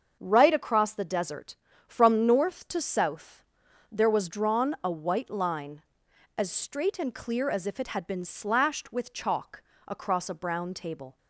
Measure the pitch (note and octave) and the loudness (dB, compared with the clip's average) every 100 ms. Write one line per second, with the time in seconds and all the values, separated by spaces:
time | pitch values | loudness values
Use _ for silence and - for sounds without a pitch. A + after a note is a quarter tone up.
0 | _ _ F#3 G#3+ D4+ D4+ - A3 G#3+ - | _ _ 2 8 8 6 0 0 2 -2
1 | E3+ F3+ F3 C#3+ - - _ _ _ - | -4 -2 -4 -8 -14 -20 _ _ _ 6
2 | A3+ A3 A3+ B3 F4 - - E4+ - - | 6 6 6 4 4 -4 -8 -6 -2 0
3 | E3 D#3 - - _ _ _ _ _ G3+ | 0 -2 -16 -20 _ _ _ _ _ 0
4 | A3 G#3+ F3 G3+ G#3+ A3+ C4 D#4 F#3 D#3+ | 4 4 0 -2 0 2 0 -2 -4 -4
5 | D#3 G3 - G#3 F3+ D#3+ C#3+ D3 _ _ | -2 -2 -2 -2 -2 -2 -6 -14 _ _
6 | _ _ _ - F#3+ - - C#4+ F4+ - | _ _ _ -4 -4 -4 -8 -2 -2 0
7 | C#4 - - A#3 C#4 F#3+ F#3 - C4 G3+ | -6 -4 -4 -2 0 -2 -4 -6 -6 -6
8 | F3 F#3 F3+ - G#3 A#3 D4 - - A#3+ | -4 -6 -6 -10 0 2 2 -2 -6 -8
9 | A#3 - A3 D3+ - - _ _ - G3+ | -8 -6 -2 -2 -4 -20 _ _ -12 -10
10 | - F3+ - E3 F3 E3+ F3+ F#3 E3 D#3 | -2 -2 -2 -6 -4 -4 -4 -8 -10 -10
11 | C3+ _ | -12 _